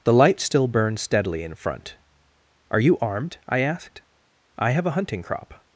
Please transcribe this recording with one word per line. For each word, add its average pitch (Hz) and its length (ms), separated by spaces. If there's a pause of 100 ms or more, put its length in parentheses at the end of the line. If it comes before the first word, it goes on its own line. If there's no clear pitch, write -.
The 117 100
light 131 260
still 131 280
burned 110 320
steadily 92 440
in 82 100
front. - 440 (720)
"Are 107 80
you 131 220
armed?" 110 400 (100)
I 127 120
asked. - 420 (560)
"I 117 140
have 170 120
a 170 140
hunting 104 240
crop." - 420 (120)